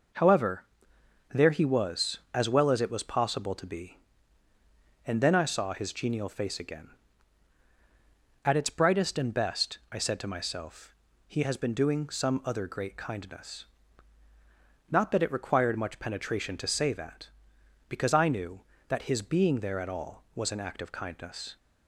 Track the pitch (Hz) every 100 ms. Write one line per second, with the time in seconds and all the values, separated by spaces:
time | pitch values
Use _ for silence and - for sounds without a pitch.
0 | _ - 175 190 107 92 _ _ _ _
1 | _ _ _ 131 156 151 147 127 92 87
2 | - - _ 123 117 131 147 123 117 113
3 | - - 120 - 101 95 92 85 90 -
4 | _ _ _ _ _ _ _ _ _ _
5 | - 113 135 180 151 - 98 92 98 -
6 | 123 113 101 - 101 - 87 78 82 -
7 | _ _ _ _ _ _ _ _ _ _
8 | _ _ _ _ - 143 143 - 160 190
9 | 190 - 127 110 101 - - - _ 107
10 | - 107 98 90 - 90 80 - - _
11 | _ _ _ 156 135 127 127 113 143 147
12 | 147 - 135 131 131 110 95 - 98 -
13 | - 107 95 - - - - _ _ -
14 | - _ - - _ _ _ _ _ 165
15 | 214 190 165 131 - 135 123 113 107 -
16 | 113 101 - 110 - 92 98 - 147 107
17 | 80 - - - - _ - _ _ -
18 | 127 156 165 113 87 95 _ _ _ -
19 | - 120 101 170 190 127 101 95 92 90
20 | - - _ - 110 104 95 - 85 -
21 | 90 85 87 - - - _ _